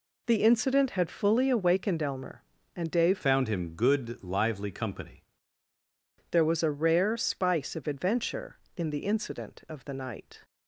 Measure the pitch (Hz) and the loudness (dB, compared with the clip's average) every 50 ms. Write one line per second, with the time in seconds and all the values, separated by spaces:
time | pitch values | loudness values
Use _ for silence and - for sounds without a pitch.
0 | _ _ _ _ _ - 233 196 147 226 240 226 - 262 240 277 277 254 - 185 | _ _ _ _ _ 0 2 4 6 4 4 4 2 2 2 2 2 2 0 -2
1 | 180 - - - - 202 220 240 262 269 254 214 175 175 180 190 185 202 175 156 | -2 -2 -2 0 2 2 4 4 2 2 0 2 4 2 2 2 2 -2 -2 0
2 | 151 143 135 131 135 - - - _ _ _ _ _ _ _ 185 170 160 - 170 | 0 -2 -2 -4 -8 -10 -12 -16 _ _ _ _ _ _ _ -6 -6 0 2 2
3 | 165 175 190 - - 135 135 135 131 110 107 92 87 82 82 82 117 131 143 139 | 4 4 2 2 2 4 4 4 4 2 0 0 -2 -4 -2 2 4 4 4 2
4 | 123 113 117 - - 90 92 98 110 117 107 95 101 101 95 - 117 104 92 - | 0 -8 -10 -10 -6 -2 0 0 2 0 0 -2 -4 -6 -4 -2 -4 -4 -4 -6
5 | 76 - - - _ _ _ _ _ _ _ _ _ _ _ _ _ _ _ _ | -10 -12 -14 -20 _ _ _ _ _ _ _ _ _ _ _ _ _ _ _ _
6 | _ _ _ _ _ _ - 170 160 156 165 - 165 156 147 143 156 165 165 170 | _ _ _ _ _ _ 0 2 2 2 2 0 0 -2 0 0 2 2 2 2
7 | 190 208 226 226 - - - _ 190 180 180 156 - - - 156 - 151 143 135 | 2 0 -2 -4 -4 -6 -2 _ 0 0 0 -2 -2 -4 -8 -6 -4 -4 -4 -2
8 | - 185 226 247 - - - 113 62 57 - _ _ _ _ - 170 156 147 143 | -2 0 0 0 -2 -4 -6 -6 -8 -10 -14 _ _ _ _ -4 -4 -2 -2 -2
9 | - 196 214 214 - - 131 - 113 - - - - - 160 135 - - 135 135 | 0 0 0 0 -2 -6 -6 -8 -8 -10 -12 -18 -12 -12 -12 -10 -8 -8 -8 -6
10 | 131 131 107 78 - _ - - - _ _ _ _ | -6 -8 -8 -10 -12 _ -20 -20 -20 _ _ _ _